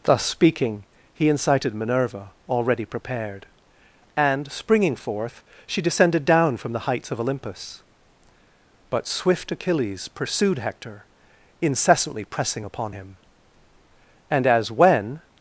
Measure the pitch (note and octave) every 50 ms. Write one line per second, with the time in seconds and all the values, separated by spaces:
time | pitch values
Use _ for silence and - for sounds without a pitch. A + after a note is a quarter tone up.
0 | _ - C#3 G#2 - - - - - E3 - - C#3 A#2 G#2+ G#2 G2 _ _ _
1 | _ _ _ - D#3+ D3+ D3 C3+ - D#3 C#3 C3 - C3 G#2 G#2+ A2 A2+ B2 C3
2 | B2+ A2+ - G2+ G2+ G2 _ _ _ - C3 A#2+ A#2 B2 A#2+ A2 G#2+ - - A#2
3 | - - C3 A#2 A2 G#2 G2 G2 - - _ _ _ _ _ _ _ _ _ _
4 | _ _ _ D3+ D3 C#3+ C3+ C#3 D3 C#3 - - - - A3 G#3+ G3+ D#3+ C3 -
5 | - B2+ G#2 G#2 A2+ A#2+ - - _ _ - - - - - - D#3 E3+ - -
6 | F3+ F3 D#3+ E3 C#3 F3 E3 E3 E3 D#3 A#2+ A2 - B2 A#2 A2 - C#3+ B2+ A#2
7 | - - C3+ A2 A#2 B2+ C#3 C3+ - G#2 F#2 - - - - - _ _ _ _
8 | _ _ _ _ _ _ _ _ _ _ _ _ _ _ _ _ _ _ - -
9 | - - - - - F#3 F3+ - - - F3 - - F#3 F3 D3+ B2 G2+ G2 F#2
10 | - - _ - C3+ - - - G#3 G3 F#3 C3 - A2+ F#2+ _ - A#2+ G#2 G2+
11 | - _ _ _ _ _ _ _ _ _ _ _ - D#3 C3+ - - - E3+ -
12 | - D#3 C3 A2 G2+ _ - - C3 - - A#2+ G#2+ G2 - - A2+ G#2+ G#2+ G2+
13 | F#2+ F#2+ F#2 _ _ _ _ _ _ _ _ _ _ _ _ _ _ _ _ _
14 | _ _ _ _ _ _ D#3 C#3 B2 C3 A#2+ A#2 A2 G#2 A2+ A#2+ E3+ F#3+ E3 A2+
15 | G2+ A2 C#3 D#3+ _ _ _ _